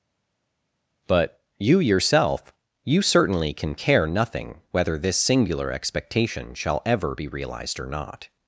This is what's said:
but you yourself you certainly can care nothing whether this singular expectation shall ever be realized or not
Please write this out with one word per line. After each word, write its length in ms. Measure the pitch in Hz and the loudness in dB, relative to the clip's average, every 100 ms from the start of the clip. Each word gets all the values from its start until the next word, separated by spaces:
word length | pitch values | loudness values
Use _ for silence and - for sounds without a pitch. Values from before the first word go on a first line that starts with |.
| _ _ _ _ _ _ _ _ _ _ - | _ _ _ _ _ _ _ _ _ _ 2
but 320 | 90 80 _ _ _ | 2 2 _ _ _
you 200 | 104 190 | 4 4
yourself 720 | 139 95 - 151 107 69 - _ _ _ | 6 4 4 2 2 -2 -8 _ _ _
you 160 | - 170 | 0 2
certainly 520 | - 175 160 90 78 | 4 2 4 0 -2
can 220 | - 80 | -4 -6
care 340 | 73 - 135 78 | -4 2 2 2
nothing 540 | 90 117 65 58 - _ | 0 -2 -4 -10 -16 _
whether 260 | 92 85 78 | -2 0 -2
this 200 | 92 87 | -2 -2
singular 540 | - 131 95 76 67 | 2 2 2 -2 -4
expectation 800 | 67 - 85 - 113 113 - 60 | -6 -4 -6 -2 -2 -2 -4 -10
shall 280 | - 85 73 | -8 -4 -2
ever 300 | 110 117 80 | 0 -2 -2
be 140 | 64 73 | -6 -8
realized 520 | 69 65 60 - - | -8 -8 -8 -8 -8
or 80 | 65 | -6
not 420 | 76 71 - - _ | -8 -8 -12 -20 _